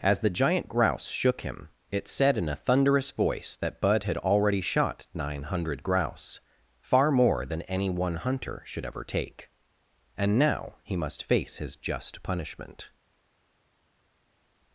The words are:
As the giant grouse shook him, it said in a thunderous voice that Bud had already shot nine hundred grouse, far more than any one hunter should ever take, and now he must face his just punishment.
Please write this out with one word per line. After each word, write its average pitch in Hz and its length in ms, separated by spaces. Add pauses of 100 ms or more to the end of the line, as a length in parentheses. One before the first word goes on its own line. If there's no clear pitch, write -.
As 101 180
the 110 100
giant 135 380
grouse 107 420
shook - 320
him, 58 280 (220)
it - 160
said 139 300
in 85 120
a 73 60
thunderous 139 560
voice 80 460
that - 220
Bud 104 240
had 92 140
already 101 440
shot - 520
nine 73 300
hundred 78 400
grouse, - 560 (400)
far 139 320
more 107 340
than 80 180
any 95 260
one 87 260
hunter 123 500
should - 200
ever 58 180
take, - 460 (680)
and 101 220
now 107 440
he 101 120
must 78 300
face - 320
his 71 180
just - 480
punishment. - 680 (1800)